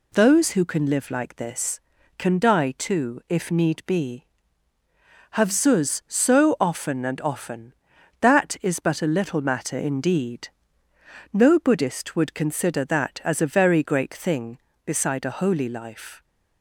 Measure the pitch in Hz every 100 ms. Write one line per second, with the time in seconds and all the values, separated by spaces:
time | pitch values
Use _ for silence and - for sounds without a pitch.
0 | _ - 226 320 320 190 175 165 143 143
1 | - 127 117 - 117 120 - - _ _
2 | _ - 185 180 233 196 135 - - 185
3 | 123 123 _ 170 - 170 165 160 - 180
4 | 135 123 _ _ _ _ _ _ _ _
5 | _ _ _ - 208 - 285 214 143 -
6 | _ - - 262 311 - 180 160 - 131
7 | 127 131 147 127 - 117 113 _ _ _
8 | _ _ 233 285 - - 190 170 175 151
9 | 156 165 196 160 139 123 - 131 151 139
10 | 165 175 120 120 - _ _ _ _ _
11 | - - - 202 247 339 - 214 131 -
12 | - 175 156 - 156 - 180 151 135 160
13 | 127 - 165 156 151 196 185 165 143 143
14 | - - 185 143 117 120 _ _ - 151
15 | 156 135 131 - 185 170 123 120 113 113
16 | - - _ _ _ _